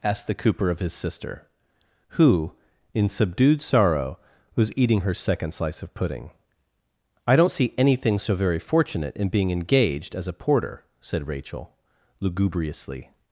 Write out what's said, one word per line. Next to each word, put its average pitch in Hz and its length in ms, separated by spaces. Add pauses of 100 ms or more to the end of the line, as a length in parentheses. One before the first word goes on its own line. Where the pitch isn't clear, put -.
asked 107 240
the 104 80
cooper 98 340
of 87 100
his 87 140
sister, - 540 (600)
who, 92 440 (400)
in 101 160
subdued 127 520
sorrow, 80 580 (360)
was 107 200
eating 117 260
her 92 120
second 85 400
slice 78 300
of 87 120
pudding. 71 360 (960)
"I 127 100
don't 170 160
see - 260
anything 123 400
so 101 180
very 87 240
fortunate 87 560
in 101 120
being 95 220
engaged 87 680
as 90 120
a 85 60
porter," - 500 (180)
said 73 260
Rachel, 69 480 (440)
lugubriously. 85 880 (220)